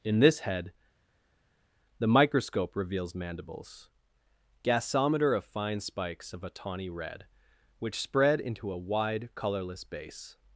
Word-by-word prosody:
In 110 0 +2
this 155 +4 +9
head, 90 - -5 1.3
the 115 - 0
microscope 135 -7 +4
reveals 90 -2 -3
mandibles 90 0 -10 0.7
gasometer 140 +5 +3
of - - -1
fine 105 0 -4
spikes 90 -4 -7
of 90 +1 -11
a - - -6
tawny 95 -1 -8
red, 85 -2 -9 0.5
which 115 -2 -5
spread 140 +2 +4
into 110 -5 -6
a 90 - -6
wide, 110 +5 -2
colorless 95 -3 -4
base. - - -12
105 Hz, 125 wpm, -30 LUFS, 90-120 Hz, 1.3 s, this